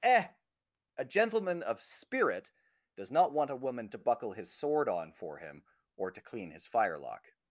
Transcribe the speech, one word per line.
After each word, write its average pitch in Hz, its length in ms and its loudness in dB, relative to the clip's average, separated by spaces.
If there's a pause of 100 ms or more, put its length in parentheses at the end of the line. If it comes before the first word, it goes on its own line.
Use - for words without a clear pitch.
"Eh! 233 260 6 (680)
A 135 80 -4
gentleman 196 580 2
of 110 180 -2
spirit - 680 -2 (440)
does 98 160 -10
not 160 220 4
want 147 160 2
a 139 60 -4
woman 123 340 -4
to 110 80 -12
buckle 113 360 0
his 104 180 -6
sword 147 360 0
on 85 240 -2
for 76 280 -12
him 73 260 -14 (320)
or 95 140 -4
to - 100 -16
clean 95 300 -10
his 80 160 -12
firelock! 76 640 -2 (200)